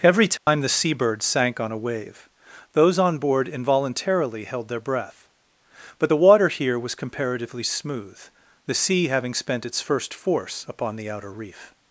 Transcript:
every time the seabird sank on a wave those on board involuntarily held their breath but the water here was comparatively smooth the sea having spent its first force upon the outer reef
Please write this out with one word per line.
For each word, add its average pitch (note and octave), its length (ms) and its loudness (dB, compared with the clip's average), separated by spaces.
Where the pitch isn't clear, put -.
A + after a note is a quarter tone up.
every F3+ 240 6
time D3+ 340 0
the C3+ 80 -2
seabird A#2+ 520 0
sank B2 380 0
on A2 120 -4
a A2+ 60 -6
wave A2+ 500 -8
those E3 240 6
on F3+ 220 2
board C3+ 300 0
involuntarily C3 960 -2
held A#2+ 240 -8
their A#2+ 100 -6
breath A#2+ 480 -6
but D#3 100 2
the D#3 80 4
water F#3 340 8
here B2+ 280 -2
was A#2+ 160 -6
comparatively B2+ 720 -6
smooth A2 540 -8
the C3 80 -2
sea F3+ 320 2
having B2 260 -2
spent B2 320 -4
its - 160 -6
first - 320 -4
force - 540 -4
upon A#2 260 -6
the A2 160 -10
outer G2+ 220 -10
reef G2+ 420 -16